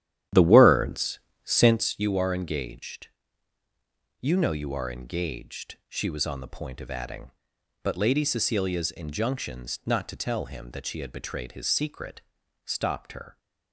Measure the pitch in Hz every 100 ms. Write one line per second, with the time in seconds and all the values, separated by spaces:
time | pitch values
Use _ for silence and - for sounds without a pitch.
0 | _ _ _ 98 85 117 110 64 57 -
1 | - - _ _ - - 117 113 - -
2 | 104 95 92 90 85 76 62 60 - -
3 | - _ _ _ _ _ _ _ _ _
4 | _ _ 131 185 135 78 71 69 64 62
5 | 62 85 87 58 58 - - - _ -
6 | 98 76 78 67 65 - 71 64 64 64
7 | 60 55 57 _ _ _ _ _ 98 90
8 | 107 139 147 117 - 107 95 90 85 -
9 | 78 73 113 135 - 62 - - - 113
10 | - - - 113 65 65 60 67 - 82
11 | 67 69 - 73 62 67 - - 151 -
12 | - - _ _ _ _ - - 98 71
13 | - - - _ _ _ _